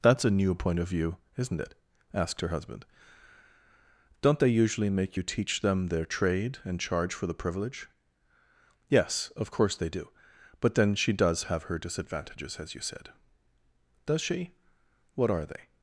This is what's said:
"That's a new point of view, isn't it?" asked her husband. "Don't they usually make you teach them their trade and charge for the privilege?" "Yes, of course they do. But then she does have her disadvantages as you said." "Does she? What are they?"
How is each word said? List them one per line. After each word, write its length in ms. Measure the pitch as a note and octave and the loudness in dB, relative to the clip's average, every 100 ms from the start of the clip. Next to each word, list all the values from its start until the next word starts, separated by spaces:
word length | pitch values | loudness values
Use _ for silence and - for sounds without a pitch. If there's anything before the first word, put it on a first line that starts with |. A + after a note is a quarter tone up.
"That's 240 | A#2 B2+ | 6 6
a 60 | A#2+ | 4
new 240 | G2 F#2+ | 4 4
point 240 | F2+ F#2 E2+ | 2 0 0
of 100 | F2 | 0
view, 280 | F2 D#2+ F2 _ - | 0 -2 -4 _ -6
isn't 240 | - D#2+ | -4 -4
it?" 140 | - - _ _ _ | -6 -12 _ _ _
asked 280 | G2 E2+ - | -4 -4 -4
her 60 | E2+ | -4
husband. 380 | D#2+ - A1+ - _ - - - - - _ _ _ _ _ _ _ | -4 -6 -14 -16 _ -20 -20 -20 -20 -20 _ _ _ _ _ _ _
"Don't 180 | C#3+ D3 | 2 4
they 80 | C3 | 4
usually 420 | A2+ A2 - G#2 | 6 4 4 0
make 280 | F#2+ F#2+ | 2 0
you 80 | - | -2
teach 380 | F2 - G2+ - | -4 -4 -4 0
them 280 | G2+ F#2+ F2+ | 0 0 0
their 160 | E2 | -2
trade 540 | D#2+ - F#2+ F#2 A2+ C3+ | -4 0 2 2 -2 -6
and 160 | F#2+ F2+ | -8 -6
charge 340 | - F2 F2 | -2 -2 -2
for 120 | - F2 | -4 -6
the 140 | E2 | -4
privilege?" 480 | F2+ F2+ A2 - - _ _ _ _ _ _ _ _ _ _ | -4 -4 -6 -8 -18 _ _ _ _ _ _ _ _ _ _
"Yes, 420 | C3 - - - - | 4 4 -4 -6 -8
of 140 | G#2+ | -6
course 280 | - G#2 - | 2 2 2
they 140 | E2 | -4
do. 200 | E2+ - _ - - - - | -6 -10 _ -20 -20 -20 -2
But 140 | A#2+ | 0
then 220 | - G#2 G2+ | 4 2 2
she 160 | - | 0
does 320 | G2 F2+ E2+ | 2 2 2
have 200 | - E2 | -2 -6
her 140 | - E2 | -4 -6
disadvantages 800 | F2 - F2 D#2 - - C#2+ - | -6 -8 -6 -8 -10 -14 -12 -12
as 160 | D#2 | -12
you 60 | - | -10
said." 300 | - - - _ _ _ _ _ _ _ _ _ - | -12 -12 -18 _ _ _ _ _ _ _ _ _ -4
"Does 160 | D#3 | -2
she? 300 | - F3+ F3 _ _ _ _ _ _ | -2 -4 -6 _ _ _ _ _ _
What 160 | - A#2 | 0 2
are 160 | F2+ D2 | 2 -2
they?" 220 | - - _ | -12 -18 _